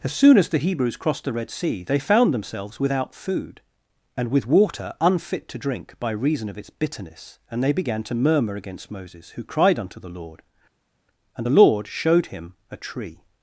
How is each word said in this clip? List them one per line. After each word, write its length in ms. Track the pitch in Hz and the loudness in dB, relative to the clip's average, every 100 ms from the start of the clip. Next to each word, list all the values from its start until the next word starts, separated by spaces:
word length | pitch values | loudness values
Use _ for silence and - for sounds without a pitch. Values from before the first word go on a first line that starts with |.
As 100 | 135 | -6
soon 260 | - 277 240 | 6 8 8
as 100 | - | 6
the 80 | 160 | 0
Hebrews 400 | 175 165 123 - | 0 0 -2 0
crossed 280 | 160 139 | -4 -2
the 80 | - | -4
Red 180 | 117 113 | -4 -6
Sea, 320 | - 175 101 | -6 -4 -4
they 160 | 90 139 | -2 -2
found 340 | - 214 233 | 4 4 4
themselves 460 | 123 - 107 101 - | 2 -4 -8 -10 -4
without 340 | 139 135 131 | -2 0 -4
food, 480 | - - 185 85 - _ _ _ _ _ - | -8 -4 -4 -6 -16 _ _ _ _ _ -6
and 140 | 117 | 0
with 160 | 135 113 | 0 4
water 460 | 170 208 - 95 - | 4 4 -2 -10 0
unfit 480 | 170 180 - 190 - | 2 2 -2 -8 -8
to 100 | 123 | -8
drink 340 | 139 107 - - | -4 -4 -8 -6
by 100 | 120 | -4
reason 400 | 107 139 143 107 | -2 -2 -2 -4
of 80 | 98 | -8
its 140 | - | -14
bitterness, 680 | _ 151 - 87 - - - _ | _ -6 -6 -12 -14 -20 -20 _
and 120 | 117 | -2
they 100 | 131 | 0
began 280 | 147 135 110 | 0 -2 -4
to 120 | 110 | -4
murmur 400 | 117 143 156 110 | 0 2 2 0
against 360 | 101 98 92 - | -4 -10 -12 -12
Moses, 400 | 101 92 85 - | -12 -12 -16 -14
who 120 | - | -14
cried 340 | - - 185 131 | -8 0 2 2
unto 220 | 95 - | -6 -12
the 100 | 90 | -14
Lord, 320 | 87 82 80 _ _ _ _ _ _ _ _ _ - | -12 -14 -16 _ _ _ _ _ _ _ _ _ -8
and 100 | |
"the 60 | 117 | 2
Lord 400 | 156 190 104 107 | 6 6 6 -4
showed 380 | - 160 170 170 | -2 2 2 2
him 260 | 87 87 _ _ | -10 -12 _ _
a 60 | 104 | -14
tree." 420 | - 127 98 80 _ _ | -10 -10 -10 -12 _ _